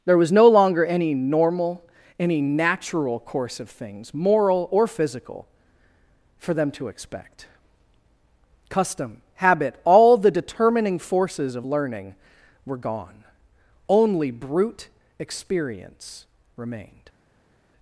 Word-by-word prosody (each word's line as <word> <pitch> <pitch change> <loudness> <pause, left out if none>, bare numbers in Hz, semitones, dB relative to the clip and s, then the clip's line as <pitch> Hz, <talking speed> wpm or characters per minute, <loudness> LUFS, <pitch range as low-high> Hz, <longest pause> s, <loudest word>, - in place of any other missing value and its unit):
There 180 0 +5
was 170 0 +2
no 215 +4 +8
longer 190 -6 +5
any 170 -2 -2
normal, 165 +6 -1 0.4
any 170 -4 -1
natural 150 -3 -2
course 125 +1 -8
of 125 -4 -14
things, 105 -2 -17
moral 185 +2 +1
or 215 +4 +3
physical, 155 - -7 0.9
for 175 - -4
them 155 -3 -2
to 140 -2 -11
expect. - - -16 1.2
Custom, 145 - -5
habit, 180 -4 +1
all 225 +7 +8
the 210 -1 +3
determining 215 +2 -1
forces 170 -8 -4
of 125 +1 -10
learning 125 -9 -6 0.5
were 135 0 -9
gone; 110 -3 -10 0.6
only 195 - +2
brute 150 - -5 0.3
experience 115 - -9 0.3
remained. 115 -5 -14
160 Hz, 110 wpm, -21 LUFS, 125-185 Hz, 1.2 s, no